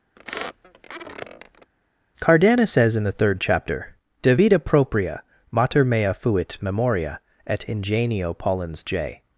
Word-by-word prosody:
Cardanus 200 +7 +5
says 115 -8 +4
in 105 - -2
the 100 - -2
third 100 -2 0
chapter, - - -2 0.3
"De 130 -1 +5
vita 195 - +5
propria:" 130 - 0 0.3
"Mater 130 +4 +3
mea 110 -6 +1
fuit 95 -8 -3
memoria 95 -6 -2 0.3
et - - -5
ingenio 105 -3 -2
pollens." 90 -4 -5
J. - - -6
110 Hz, 110 wpm, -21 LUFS, 95-130 Hz, 0.3 s, Cardanus